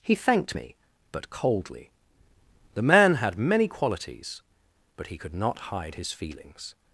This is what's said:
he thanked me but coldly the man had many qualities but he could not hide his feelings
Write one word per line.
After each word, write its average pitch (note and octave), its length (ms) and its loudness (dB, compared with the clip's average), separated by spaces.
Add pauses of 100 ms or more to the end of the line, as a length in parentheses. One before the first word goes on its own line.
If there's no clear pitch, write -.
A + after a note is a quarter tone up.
he A3 140 4
thanked - 420 0
me - 220 -8 (340)
but - 180 -8
coldly F#2+ 600 -2 (840)
the G#2+ 80 -2
man F3+ 320 8
had G#2 220 -2
many G3+ 300 2
qualities - 720 -6 (560)
but E2 100 -10
he E2 100 -12
could E2 180 -10
not G#2+ 240 -2
hide E2+ 360 -8
his - 200 -10
feelings - 640 -12 (200)